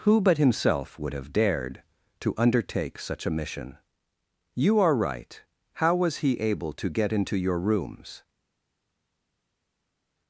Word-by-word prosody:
"Who 215 +1 +6
but 185 -6 +4
himself 135 -6 +2
would - - -6
have 70 0 -8
dared 80 - 0 0.4
to - - -1
undertake 115 -3 +1
such - - -6
a - - 0
mission?" 75 -4 -6 0.8
"You 205 - +4
are 170 -7 +5
right. 70 - -4 0.3
How 165 +1 +2
was 175 -4 0
he 135 -5 0
able 105 -8 -2
to - - -4
get 110 -1 -1
into 100 -1 0
your 90 -1 -1
rooms?" 105 +1 -3
110 Hz, 135 wpm, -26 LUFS, -, 0.8 s, Who